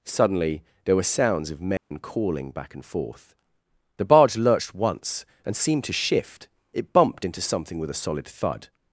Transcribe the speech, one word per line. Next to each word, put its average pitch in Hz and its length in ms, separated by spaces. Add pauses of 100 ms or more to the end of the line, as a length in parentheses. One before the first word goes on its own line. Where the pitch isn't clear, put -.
Suddenly 87 600 (200)
there 95 120
were 92 220
sounds 92 320
of 78 120
men 92 360
calling 78 520
back 67 240
and 65 100
forth. 65 500 (640)
The 104 60
barge 147 320
lurched 117 380
once, - 520 (180)
and - 120
seemed 151 280
to - 80
shift. - 560 (240)
It - 220
bumped 101 320
into 90 160
something 82 380
with 78 120
a 71 40
solid 76 320
thud. 67 420 (240)